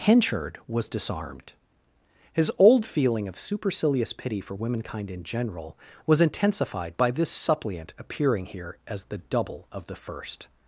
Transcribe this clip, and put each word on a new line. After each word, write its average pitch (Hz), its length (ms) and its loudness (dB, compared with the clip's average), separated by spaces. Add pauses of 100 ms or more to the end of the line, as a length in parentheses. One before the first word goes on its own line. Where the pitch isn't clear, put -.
Henchard 104 560 4 (100)
was 113 220 -4
disarmed. 80 640 -4 (800)
His 160 240 2
old 220 300 8
feeling 117 400 0
of 92 100 -10
supercilious 151 760 -2
pity 110 280 -6
for 98 140 -10
womankind 110 580 -6
in 90 140 -10
general 87 520 -6 (300)
was 156 140 6
intensified 143 760 0
by 123 160 2
this 160 180 0
suppliant 90 680 2
appearing 117 480 0
here 87 320 -12 (100)
as 104 180 -6
the 107 120 -8
double 90 560 -4
of 92 140 -10
the 90 100 -10
first. - 500 -12 (220)